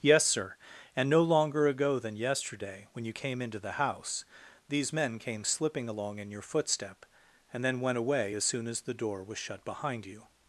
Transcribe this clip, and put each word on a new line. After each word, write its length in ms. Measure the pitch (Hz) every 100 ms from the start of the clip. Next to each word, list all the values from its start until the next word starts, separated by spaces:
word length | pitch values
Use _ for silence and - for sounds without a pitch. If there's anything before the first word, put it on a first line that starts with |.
"Yes, 240 | 143 156
sir, 300 | - 117 95 - - - -
and 140 | - 135
no 120 | 160
longer 460 | 165 160 151 151 147
ago 320 | 135 143 131
than 160 | 110
yesterday, 720 | 104 120 139 - 104 98 95 101
when 120 | 123
you 80 | 113
came 300 | 110 139 123
into 180 | 120 107
the 140 | 98
house, 500 | 95 139 98 - - - - - - -
these 240 | 143 139
men 260 | 156 135 113
came 240 | - 110
slipping 460 | 104 - 156 151 117
along 300 | 107 104 104
in 120 | 101
your 100 | 104
footstep, 640 | - 160 - - 98 92 - _ - _ _
and 100 | 123
then 180 | 127 127
went 160 | 127 123
away 380 | 117 143 101
as 120 | 104
soon 240 | - 123 117
as 140 | 117
the 120 | -
door 300 | 117 113 98
was 160 | 95 107
shut 240 | - 98
behind 420 | - 98 147 120
you." 220 | 95 107 - _